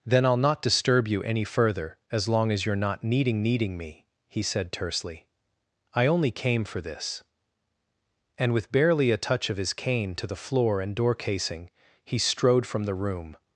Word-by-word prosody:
"Then 125 +2 +5
I'll 125 -1 +5
not 145 +4 +2
disturb 125 -3 +4
you 105 -2 -1
any 115 0 -1
further 105 -7 0
as 110 -3 -1
long 110 -1 +2
as 100 -2 0
you're 105 -2 0
not 100 +1 -2
needing 120 -2 +1
needing 115 -5 0
me," 80 -1 -13 0.2
he 110 - -5
said 95 -3 -2
tersely. 85 -1 -5 0.7
"I 120 +1 +4
only 155 -4 +3
came 120 +1 0
for 100 - -7
this." - - -7 1.1
And 125 -1 +1
with 115 -3 -1
barely 140 -2 +4
a 110 - +3
touch 125 -1 -1
of 110 - -5
his 95 -2 -1
cane 115 -8 -2
to 110 - -5
the 100 -2 -7
floor 115 -3 0
and 100 +1 -6
door 120 +1 +2
casing, 90 -6 -4 0.3
he - - -4
strode 125 -1 +4
from 105 -1 -4
the 100 -1 -2
room. 90 -5 -6
110 Hz, 185 wpm, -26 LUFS, 100-125 Hz, 1.1 s, Then